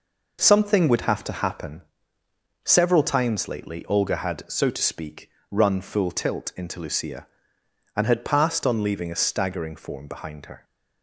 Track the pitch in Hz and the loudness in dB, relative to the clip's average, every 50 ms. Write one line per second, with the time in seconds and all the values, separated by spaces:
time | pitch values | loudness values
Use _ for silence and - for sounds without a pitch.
0 | _ _ _ _ _ _ _ - - - 208 208 208 208 - 190 175 143 123 117 | _ _ _ _ _ _ _ -2 4 6 6 6 6 2 4 4 6 4 4 4
1 | - - 107 - - - 98 - - 95 - - - 73 73 87 - _ _ _ | 4 2 0 2 -2 -8 -4 -2 -2 -2 -2 -4 -10 -10 -10 -12 -16 _ _ _
2 | _ _ _ _ _ _ _ _ _ _ _ _ _ - - 180 175 170 180 165 | _ _ _ _ _ _ _ _ _ _ _ _ _ 2 4 4 4 6 4 4
3 | 143 - - 127 127 120 110 98 - - 73 78 - - 82 85 - - 104 104 | 4 4 0 0 2 0 -2 -2 -4 -6 -8 -8 -8 -10 -10 -10 -4 2 2 2
4 | 101 95 92 82 - 90 82 - - - - - 139 131 - - - - - - | 4 2 0 -2 0 -4 -4 -4 -8 -8 -2 0 0 0 0 0 -4 -4 -2 -4
5 | 80 76 - - - _ _ _ _ _ - 101 110 101 98 92 - - - 107 | -8 -8 -10 -14 -20 _ _ _ _ _ 2 4 4 4 4 0 -4 -2 0 0
6 | 95 90 - - - 143 104 73 - - _ - 90 90 - 87 82 76 - - | 0 0 -2 -2 -2 -2 -2 -2 -8 -8 _ -8 -8 -8 -6 -8 -6 -4 -4 -4
7 | - 76 67 65 - _ _ _ _ _ _ _ _ _ _ _ _ _ _ 107 | -4 -6 -8 -10 -14 _ _ _ _ _ _ _ _ _ _ _ _ _ _ -2
8 | 107 117 120 113 - - 147 143 151 160 - - - 135 117 110 104 104 101 92 | 2 2 2 0 2 0 2 2 2 2 0 0 0 0 0 2 0 0 -2 -2
9 | 87 85 85 - - - - 117 98 95 92 92 82 80 80 - - - 73 67 | -4 -6 -2 -2 -4 -2 0 0 -2 0 -2 -4 -6 -6 -8 -10 -10 -10 -10 -10
10 | 71 71 73 - - 78 76 76 - - 65 - _ _ _ _ _ _ _ _ | -8 -12 -10 -10 -10 -10 -10 -12 -14 -14 -16 -18 _ _ _ _ _ _ _ _